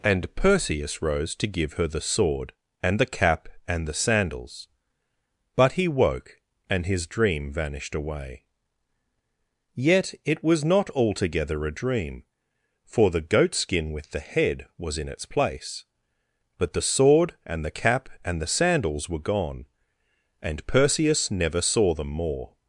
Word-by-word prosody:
And 90 -4 +1
Perseus 155 - +1
rose 75 +3 -2
to 115 - -2
give 85 -8 -4
her - - -1
the - - -6
sword, 65 -2 0 0.3
and - - +1
the - - +5
cap, - - +1 0.2
and 85 -2 -3
the 75 - -6
sandals, 90 - 0 0.9
but 130 +1 +6
he 185 -1 +1
woke 130 - 0 0.3
and 90 -3 0
his 90 -3 -1
dream 85 -8 -1
vanished 75 -2 -6
away. 75 -4 -8 1.3
Yet 170 +9 +3
it 155 +1 -1
was 160 -1 +3
not 190 +4 +3
altogether 95 - -1
a 75 - -4
dream, 100 - -4 0.6
for - - +3
the 85 -1 -1
goat 80 - +3
skin 80 -3 0
with 75 0 -11
the - - -5
head - - -1
was 80 -2 -6
in 75 -3 -6
its 70 - -9
place, - - -3 0.7
but - - -2
the - - -1
sword 150 +5 +5
and 80 -2 -6
the 75 - -5
cap - - +1
and 85 -2 -4
the - - -5
sandals 135 - +1
were 80 -2 -5
gone, 75 -10 -3 0.8
and 80 -1 -7
Perseus 150 +3 +4
never 85 -3 -1
saw - - +3
them 75 -2 -7
more. 75 -5 -6
85 Hz, 150 wpm, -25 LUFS, -, 1.3 s, but